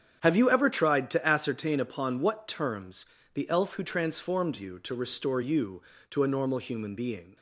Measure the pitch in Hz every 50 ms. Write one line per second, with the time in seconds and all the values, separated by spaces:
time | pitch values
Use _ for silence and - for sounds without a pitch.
0 | _ _ _ _ - 165 165 208 247 247 247 247 285 254 - - 165 156 147 139
1 | 131 - - - - 156 156 147 - 147 131 - - 156 151 139 123 - - 151
2 | 135 131 127 127 147 208 220 - - - - - 156 131 110 101 95 92 92 -
3 | - - _ _ _ _ _ 143 139 - 165 175 202 196 - - 180 - - 180
4 | 165 160 156 - - - 180 185 180 165 123 101 98 95 90 90 - - 127 120
5 | 123 120 - - - 143 131 127 123 135 160 165 113 98 95 87 _ - - -
6 | - _ - 143 139 139 135 135 135 131 131 127 - - 123 113 107 101 101 95
7 | 120 123 110 90 85 90 101 _